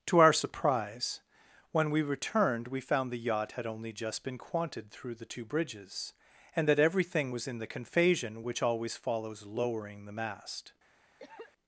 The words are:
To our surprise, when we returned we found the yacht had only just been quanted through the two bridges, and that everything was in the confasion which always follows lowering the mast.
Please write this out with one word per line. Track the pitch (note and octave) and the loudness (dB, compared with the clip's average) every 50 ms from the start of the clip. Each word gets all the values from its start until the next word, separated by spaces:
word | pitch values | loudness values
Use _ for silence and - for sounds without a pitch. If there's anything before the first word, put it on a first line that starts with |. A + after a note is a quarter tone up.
| _ | _
To | - F3+ E3+ | 4 8 10
our | D#3+ D#3+ D3 | 10 10 8
surprise, | - - C3+ - - - D3+ C3 A#2 G#2 G2+ A2 B2+ - - - - _ _ _ _ - - - - _ _ | 6 -2 -4 -6 0 2 2 2 2 -2 -6 -8 -8 -8 -8 -8 -10 _ _ _ _ -20 -20 -20 -20 _ _
when | - D#3+ D#3 D3+ | 0 0 2 2
we | D3 D#3 | 2 0
returned | D3+ C#3+ C#3+ - - - - A3 G3+ C#3+ A#2+ A#2 A#2+ | 2 0 -2 -4 -4 -2 2 4 4 4 2 0 -4
we | B2 C3 C3 | -4 -6 -6
found | - - D#3 C3+ C3 B2 | -2 0 0 0 0 -2
the | B2 | -4
yacht | A#2+ A#2 A#2+ A2 G#2+ G#2+ - - | -2 0 0 2 2 0 -2 -6
had | - A#2 | -6 -6
only | A2+ A2 A2 A2+ A2+ G#2+ | -6 -6 -6 -8 -8 -6
just | - A2+ A2 - - - | -4 -6 -4 -6 -6 -8
been | C3+ B2+ | -8 -8
quanted | A#2+ - - - E3 E3+ D#3+ - A#2+ G#2 G#2+ | -8 -10 -4 -2 -2 -2 -2 -6 -10 -12 -12
through | - - - B2+ A#2 | -18 -12 -10 -10 -8
the | G#2+ A2+ | -10 -10
two | _ - B2+ A2+ | _ -10 -10 -8
bridges, | A2 C#3+ D#3+ E3 B2+ - G#2 G2 F#2+ - - - - _ _ _ _ _ - - - - | -2 -2 -2 -2 -2 -6 -14 -14 -12 -10 -10 -10 -12 _ _ _ _ _ -20 -20 -6 -4
and | E3+ D#3 | 0 4
that | D3+ D3 C#3+ | 4 6 6
everything | D3 E3 F3 G3 F3 - - D#3+ C#3+ B2+ | 6 4 4 2 0 2 0 -2 0 0
was | B2 A#2+ - | -4 -4 -4
in | C3+ A#2+ | -6 -6
the | A2+ A2 | -6 -8
confasion | - - C3 A#2+ - - E3+ E3+ F3+ F3+ B2+ B2+ G#2+ G#2+ A2+ | -6 -8 -10 -10 0 2 4 6 6 4 2 0 -6 -8 -6
which | A2+ B2 A#2 - | -6 -6 -2 0
always | C3+ A#2+ A#2 A2+ A#2 A#2 - | 2 2 2 0 -2 -6 -6
follows | - - C3 A#2 A2+ A2 A2 G#2+ G#2 G#2 | -4 -2 -2 -2 -2 -4 -6 -10 -10 -12
lowering | G2+ G#2 A#2+ A#2+ A#2+ A#2 A2 G#2 G#2 G#2 G2+ G2+ | -8 -4 -2 -2 0 -2 -4 -6 -8 -12 -14 -14
the | G2+ | -10
mast. | G2+ A2 A2+ A2 G2 F#2+ - - - - - - _ _ _ _ _ _ _ _ _ _ - - - - A4+ - _ _ _ | -6 -6 -6 -6 -6 -8 -12 -12 -14 -14 -14 -18 _ _ _ _ _ _ _ _ _ _ -18 -18 -16 -18 -18 -20 _ _ _